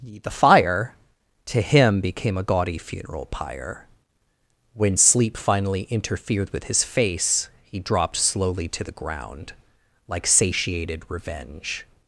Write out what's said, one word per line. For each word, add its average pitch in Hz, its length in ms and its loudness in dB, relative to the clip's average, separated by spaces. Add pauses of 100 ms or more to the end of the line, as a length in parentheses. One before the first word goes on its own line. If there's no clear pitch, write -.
(240)
The - 80 -6
fire, 113 640 4 (500)
to - 160 0
him, 110 400 6
became 95 360 -2
a 95 60 -4
gaudy 90 360 0
funeral - 480 -10
pyre. 65 640 -10 (880)
When 104 220 2
sleep 117 420 4
finally 98 520 0
interfered 104 640 -2
with - 140 -6
his - 180 -2
face - 680 -2 (160)
he 104 140 -8
dropped 90 380 0
slowly 92 520 -2
to - 140 -8
the - 80 -8
ground, 76 600 -10 (540)
like 87 180 -6
satiated 85 840 0
revenge. 80 760 -10 (240)